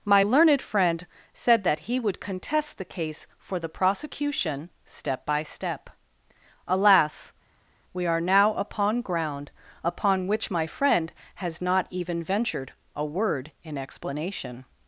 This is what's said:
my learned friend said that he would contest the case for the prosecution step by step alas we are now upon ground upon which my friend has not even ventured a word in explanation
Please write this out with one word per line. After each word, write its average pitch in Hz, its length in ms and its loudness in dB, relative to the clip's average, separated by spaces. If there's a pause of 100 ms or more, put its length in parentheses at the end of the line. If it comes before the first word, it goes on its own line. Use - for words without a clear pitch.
my 202 180 6
learned 277 400 4
friend 175 440 0 (280)
said 226 320 2
that 156 160 2
he 247 180 -2
would 220 220 -2
contest 208 560 -4
the 185 80 -8
case 160 420 -6 (100)
for - 220 -6
the 165 80 -4
prosecution 185 1000 -2 (160)
step - 400 -4
by 151 180 0
step - 460 -8 (800)
alas 190 640 4 (600)
we 180 120 -2
are 165 140 2
now 196 360 4
upon 208 440 0
ground 156 520 -4 (340)
upon 190 420 0
which 214 240 -2
my 160 160 0
friend 202 460 0 (220)
has 170 260 -6
not 180 280 0
even 170 320 -2
ventured 170 520 -2 (200)
a 151 120 -2
word 151 480 -2 (100)
in 151 140 -8
explanation 139 880 -6 (220)